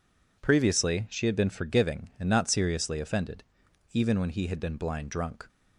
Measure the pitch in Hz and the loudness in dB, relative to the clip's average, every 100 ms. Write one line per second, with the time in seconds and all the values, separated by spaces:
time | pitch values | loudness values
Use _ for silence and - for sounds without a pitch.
0 | _ _ _ _ - 147 120 87 85 87 | _ _ _ _ 4 6 6 2 0 0
1 | 110 - 117 104 98 - 82 120 90 71 | -4 -2 0 2 0 -2 0 2 2 -2
2 | - - 90 113 - 104 90 82 - 78 | -12 -6 2 2 2 0 0 0 -2 -4
3 | 76 104 82 - - _ _ _ _ 120 | -2 -4 -4 -10 -18 _ _ _ _ 0
4 | 113 104 87 82 87 87 82 76 85 78 | 2 2 0 -2 -4 -4 -4 -4 -4 -4
5 | 73 - 85 - - _ _ | -4 -4 -4 -6 -20 _ _